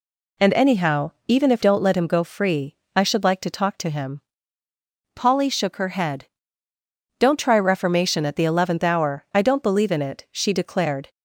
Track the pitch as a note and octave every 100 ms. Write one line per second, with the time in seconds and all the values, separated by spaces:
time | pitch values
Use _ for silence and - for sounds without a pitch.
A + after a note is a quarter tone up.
0 | _ _ _ _ G3 - C#4 A3 E3+ D3
1 | D#3+ _ - B3+ C#4+ A#3+ G3+ G3+ F#3+ F#3
2 | E3 E3+ E3+ - G3+ D3+ C#3 _ _ F#3+
3 | G3+ A3 F#3+ F#3+ F3+ - G3 - E3+ D3
4 | C3+ C#3 _ _ _ _ _ _ _ _
5 | _ - A#3+ C#4 C#4 - G3 - F#3 F#3
6 | E3 C#3 - _ _ _ _ _ _ _
7 | _ _ B3 D4+ - A3 F#3+ F#3+ F#3 F3
8 | F3+ F3 D3+ D3 D#3+ E3 F3+ E3+ F3 E3+
9 | D3 C#3+ _ G3+ G#3 C#4 A3 G3 G#3+ D#3+
10 | C#3 - _ - - F3+ F3 G3 E3 C#3
11 | C#3+ _